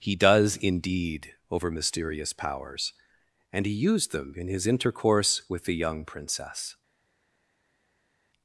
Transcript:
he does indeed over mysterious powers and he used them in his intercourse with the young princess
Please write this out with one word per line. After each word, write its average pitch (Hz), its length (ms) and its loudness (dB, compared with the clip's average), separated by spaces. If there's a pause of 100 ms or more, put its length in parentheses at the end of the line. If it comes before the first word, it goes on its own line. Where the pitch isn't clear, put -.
he 101 140 0
does 101 420 8
indeed 90 760 -2 (160)
over 87 180 -2
mysterious 80 640 -4
powers 69 600 -8 (600)
and 98 140 -2
he 104 40 -2
used 165 400 0
them 71 240 -6
in 87 120 -8
his 92 180 -4
intercourse 110 840 2
with 90 160 -4
the 90 100 -2
young 78 300 -2
princess - 720 -10 (1700)